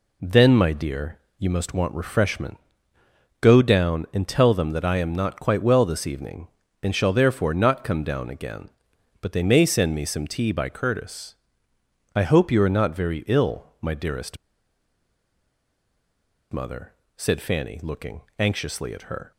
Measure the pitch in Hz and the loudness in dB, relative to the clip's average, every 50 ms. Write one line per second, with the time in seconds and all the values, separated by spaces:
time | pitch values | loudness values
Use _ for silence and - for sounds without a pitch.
0 | _ _ _ _ - 90 92 120 123 131 127 113 92 80 78 73 80 76 67 69 | _ _ _ _ -8 4 6 8 8 8 8 6 6 4 2 -2 -4 -4 -4 -6
1 | 73 78 78 _ _ _ _ _ 95 92 87 87 85 - - 92 87 - - 87 | -6 -8 -10 _ _ _ _ _ -4 -2 -2 -2 -4 -4 -2 -2 -2 -2 -4 -8
2 | 90 - - 117 104 92 - - - 69 - _ _ _ _ _ _ _ _ _ | -10 -2 0 0 0 0 -2 -8 -10 -10 -12 _ _ _ _ _ _ _ _ _
3 | _ _ _ _ _ _ _ _ - 113 120 127 127 117 107 92 87 85 82 80 | _ _ _ _ _ _ _ _ 6 8 8 8 8 6 4 4 4 2 0 -2
4 | 82 - - 98 95 - - - 127 120 107 90 82 78 78 80 80 90 90 92 | -4 -4 -4 -4 -4 -2 2 4 4 4 4 2 -2 -2 -2 -2 -2 -2 -2 0
5 | 85 82 82 90 98 95 - - - - 107 95 95 117 127 127 120 85 80 - | -2 -2 -2 -4 -4 -4 -6 -4 -2 -2 -2 0 2 2 4 4 4 2 -2 -6
6 | - - 69 67 69 50 50 - 85 _ _ _ _ _ _ _ - 98 98 - | -6 -8 -8 -8 -10 -12 -12 -14 -16 _ _ _ _ _ _ _ -4 -4 -2 0
7 | 107 98 95 120 135 131 127 - 87 80 78 87 107 127 131 - - - 90 78 | 0 2 2 4 2 2 2 0 -4 -2 0 2 2 2 0 0 -4 -4 -4 -4
8 | 76 76 71 67 62 60 69 - - 62 53 50 50 - _ _ _ _ _ _ | -2 -4 -6 -6 -8 -10 -12 -10 -12 -12 -12 -12 -16 -18 _ _ _ _ _ _
9 | _ _ _ _ - 95 - 90 87 92 117 151 170 - - - 92 80 78 76 | _ _ _ _ -10 -4 -2 0 2 4 6 4 4 4 2 0 0 0 0 -4
10 | 73 - - 78 73 - - - 117 110 90 76 67 65 - - - 127 110 - | -4 -6 -6 -6 -8 -6 -6 -4 -4 -4 -2 -4 -6 -6 -8 -6 -6 -6 -6 -6
11 | - - - - - - _ _ _ _ _ _ _ _ _ _ _ _ _ _ | -10 -14 -16 -16 -18 -18 _ _ _ _ _ _ _ _ _ _ _ _ _ _
12 | _ _ _ 104 95 85 151 170 180 - 123 107 101 95 95 107 110 82 80 92 | _ _ _ -2 2 6 4 4 4 4 2 2 4 4 2 2 0 0 -2 -4
13 | 90 85 82 76 - - 113 143 123 76 58 - - _ _ _ - 80 78 73 | -4 -4 -4 -6 -4 0 0 0 0 0 -4 -8 -14 _ _ _ -6 -6 -6 -4
14 | 90 80 71 64 - - - - _ _ _ _ _ _ _ _ _ _ _ _ | -6 -6 -6 -6 -10 -12 -16 -20 _ _ _ _ _ _ _ _ _ _ _ _
15 | _ _ _ _ _ _ _ _ _ _ _ _ _ _ _ _ _ _ _ _ | _ _ _ _ _ _ _ _ _ _ _ _ _ _ _ _ _ _ _ _
16 | _ _ _ _ _ _ _ _ _ _ - 71 64 60 64 60 - - _ _ | _ _ _ _ _ _ _ _ _ _ -8 -8 -8 -8 -10 -14 -14 -18 _ _
17 | _ _ _ _ - - 87 76 - - 92 78 65 53 50 - 80 78 73 - | _ _ _ _ -2 -2 -2 -2 -2 -4 -4 -4 -4 -8 -12 -12 -10 -10 -10 -10
18 | - - 50 - _ _ _ - 104 104 98 - - 76 - - - 60 52 - | -12 -14 -14 -16 _ _ _ -2 -2 -2 -2 -4 -8 -10 -10 -10 -10 -10 -10 -12
19 | - - - - - - _ | -12 -12 -12 -12 -12 -16 _